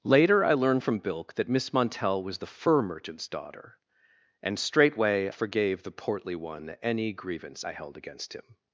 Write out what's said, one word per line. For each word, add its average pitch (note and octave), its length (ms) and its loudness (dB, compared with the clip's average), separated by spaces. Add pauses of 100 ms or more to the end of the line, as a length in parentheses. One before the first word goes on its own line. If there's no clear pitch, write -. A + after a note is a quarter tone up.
Later, E3+ 400 6
I E3 100 4
learned C3 300 2
from A#2 140 0
Bilk E2+ 380 -6
that - 120 0
Miss B2+ 240 0
Montell G#2 520 0
was F#2+ 160 -8
the - 80 -10
fur D#3 340 2
merchant's E2 460 -8
daughter, - 500 -12 (640)
and G2+ 160 -2
straightway G#2+ 720 2
forgave G2+ 540 0
the F#2 80 -10
portly F#2+ 440 -4
one D#2+ 460 -10
any A2+ 320 -2
grievance E2+ 500 -8
I E2+ 120 -8
held D2 260 -12
against - 360 -14
him. - 220 -16 (160)